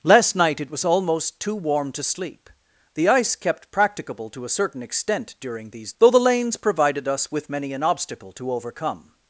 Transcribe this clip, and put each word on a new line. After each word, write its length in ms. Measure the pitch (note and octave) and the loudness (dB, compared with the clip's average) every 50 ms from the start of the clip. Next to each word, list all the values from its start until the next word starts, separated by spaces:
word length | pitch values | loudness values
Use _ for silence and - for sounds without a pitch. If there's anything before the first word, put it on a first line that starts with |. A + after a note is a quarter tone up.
| - | 8
Last 320 | D#3 G3 A#3+ A3 - - | 8 6 6 6 2 0
night 240 | F#3 E3+ D#3+ D3 - | 0 0 0 0 -4
it 120 | D3 B2+ | -8 -8
was 120 | D3+ C3+ - | -8 -4 0
almost 560 | F3 E3 G3 F#3+ E3+ D#3+ D#3+ D3 - _ _ | 2 2 2 2 0 -2 -2 -4 -8 _ _
too 160 | - G3+ G#3+ | -6 -6 -6
warm 360 | G#3 E3+ D3+ C#3+ D3 C#3+ C#3 | -4 -2 -2 -2 -2 -2 -4
to 100 | B2+ D3 | -8 -8
sleep." 480 | C3+ - - - F#3 D3+ - _ _ - - _ _ _ _ _ _ _ _ | -6 -6 -6 -6 -8 -10 -12 _ _ -20 -20 _ _ _ _ _ _ _ _
The 120 | D#3 D#3+ | 0 2
ice 280 | F#3+ A#3+ C4 A3+ - - | 4 4 2 2 -2 -4
kept 340 | _ - F3+ D#3 - - _ | _ -2 -2 -2 -2 -8 _
practicable 600 | - G3 G#3 G3+ - - - - A#2+ A2+ A2 A2 | 0 2 2 2 0 -8 -10 -10 -10 -10 -12 -12
to 140 | - C3 B2 | -10 -10 -8
a 40 | A#2+ | -6
certain 320 | - - G3+ F3+ - C3 | -2 -2 -2 -2 -4 -10
extent 540 | B2 A2+ - - - - G#3+ - - - - _ | -10 -6 -6 -4 -2 -2 -4 -4 -4 -10 -14 _
during 300 | - B2+ A#2 A2 A2 A2 | -10 -10 -8 -10 -12 -14
these 240 | G#2 A2+ A2 - - _ | -16 -14 -14 -14 4 _
though 140 | A3 B3 | 8 8
the 80 | B3 B3 | 8 8
lanes 360 | B3 B3+ B3 A#3+ A#3+ A#3+ A3 | 4 4 2 2 0 -4 -6
provided 520 | - - G#3+ F#3 D#3+ D3 D3 C#3 C#3+ C3 C#3 | -2 -2 0 2 4 4 4 2 0 -2 -2
us 240 | C#3 C3+ - - | -4 -4 -4 -4
with 180 | D3+ D3+ D3 - | -4 -6 -6 -4
many 220 | C#3+ C#3+ C#3+ C#3 | -8 -6 -6 -6
an 100 | C3+ C3+ | -6 -2
obstacle 500 | D3+ E3 E3+ C3+ - - C3 - G#2+ F#2+ F2+ | 0 0 0 0 -4 -10 -10 -12 -14 -18 -14
to 180 | - B2+ B2+ | -8 -6 -4
overcome. 640 | B2+ A#2+ A#2+ A#2+ - - D#3+ D3+ A2 E2 - _ _ _ _ | -4 -4 -6 -10 -10 -6 -6 -6 -6 -8 -14 _ _ _ _